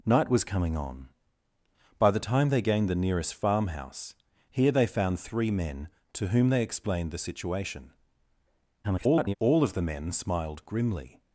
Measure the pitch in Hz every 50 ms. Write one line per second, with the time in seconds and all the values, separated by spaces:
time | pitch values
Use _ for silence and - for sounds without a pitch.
0 | _ 110 113 139 - - 127 117 - - 104 95 87 82 80 78 71 67 64 65
1 | 65 - _ _ _ _ _ _ _ _ _ _ _ _ _ _ _ _ _ _
2 | 110 104 98 107 95 107 120 135 143 143 135 123 95 110 104 107 107 92 90 90
3 | 92 92 92 87 82 - - - - 104 101 107 107 92 78 71 67 65 - -
4 | - - - _ _ _ _ _ _ _ _ 127 127 143 123 135 120 113 - 110
5 | 98 92 90 87 - - - 113 113 110 104 95 85 78 69 67 76 - _ _
6 | _ _ - - 107 90 104 120 123 127 131 127 113 113 - - - 107 92 87
7 | 85 80 82 80 - - - - - 90 90 98 98 - - 78 65 67 _ _
8 | _ _ _ _ _ _ _ _ _ _ _ _ _ _ _ _ - 104 95 92
9 | - 131 151 165 - 98 101 _ 113 120 151 165 147 104 87 - 85 82 78 71
10 | 76 87 90 - - 98 90 85 82 78 78 76 _ - 101 113 120 117 98 78
11 | 65 65 - _ _ _